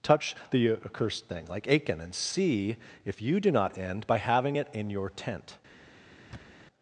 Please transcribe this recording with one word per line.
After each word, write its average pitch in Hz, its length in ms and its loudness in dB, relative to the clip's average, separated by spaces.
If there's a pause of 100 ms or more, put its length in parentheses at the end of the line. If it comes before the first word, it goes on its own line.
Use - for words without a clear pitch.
Touch - 320 4 (140)
the 117 220 4
accursed - 560 -4
thing, 82 180 -8
like 90 220 -8
Achan, 127 340 2
and 85 140 -12
see 113 600 0 (300)
if - 160 -6
you 104 180 0
do 196 120 4
not 101 260 2
end 95 300 -6
by 117 100 4
having 127 400 2
it 143 180 -2
in 107 160 -4
your 98 200 -4
tent. - 480 -10 (1200)